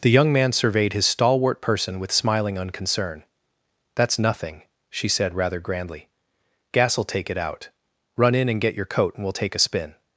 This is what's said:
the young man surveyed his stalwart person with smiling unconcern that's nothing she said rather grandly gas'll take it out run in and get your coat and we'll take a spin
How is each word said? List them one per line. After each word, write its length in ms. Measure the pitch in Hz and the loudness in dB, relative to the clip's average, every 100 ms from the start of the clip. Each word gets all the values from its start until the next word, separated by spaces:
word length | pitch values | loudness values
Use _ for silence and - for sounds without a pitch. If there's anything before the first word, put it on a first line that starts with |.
the 80 | 123 | 6
young 240 | 123 151 | 6 6
man 180 | 139 131 | 4 2
surveyed 420 | - 117 107 104 | 2 2 2 2
his 120 | 101 | 0
stalwart 560 | - - 120 131 131 123 | -2 2 2 4 0 0
person 380 | - 104 - 95 | 0 0 -2 -6
with 120 | 92 | -2
smiling 460 | - 113 110 104 95 | 0 0 0 0 -4
unconcern 680 | 92 - 95 - 92 78 _ _ _ _ _ _ _ - | -6 -6 -4 -4 -4 -8 _ _ _ _ _ _ _ -2
that's 220 | 120 - | 0 2
nothing 460 | 110 110 80 80 _ _ _ | 0 0 -8 -12 _ _ _
she 180 | - 104 | -6 -4
said 260 | - 95 | -2 -2
rather 260 | 90 90 90 | 0 -2 -4
grandly 480 | 87 90 90 76 _ _ _ _ _ _ _ | -6 -6 -6 -12 _ _ _ _ _ _ _
gas'll 320 | 123 123 - | 2 2 0
take 260 | 110 98 90 | -2 -4 -4
it 80 | 90 | -6
out 320 | 82 - - _ _ _ _ - | -6 -8 -16 _ _ _ _ 2
run 180 | 120 | 2
in 160 | 127 127 | 4 0
and 120 | 110 | 0
get 140 | 113 - | 0 -2
your 100 | 95 | -4
coat 300 | - 92 - | 0 0 -2
and 80 | |
we'll 100 | 98 | -6
take 220 | - 101 | -4 -4
a 40 | - | -2
spin 360 | - 95 76 - _ | -2 -2 -6 -14 _